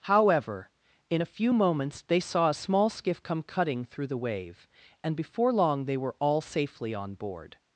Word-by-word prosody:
However, 170 - +4 0.4
in 165 0 +2
a 170 - +1
few 230 +8 0
moments 170 - +2
they 170 +1 +4
saw 170 -2 +2
a 150 - +1
small 195 +6 +3
skiff 185 -5 -4
come 165 -2 -3
cutting 150 -8 -1
through 140 +3 -7
the 135 - -3
wave, 100 -8 -6 0.4
and 160 0 -1
before 230 +10 +1
long 155 - +3
they 135 0 -1
were 130 -2 -4
all 145 +2 +3
safely 140 -8 -4
on 100 -1 -7
board. 90 -6 -10
150 Hz, 185 wpm, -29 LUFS, 125-180 Hz, 0.4 s, However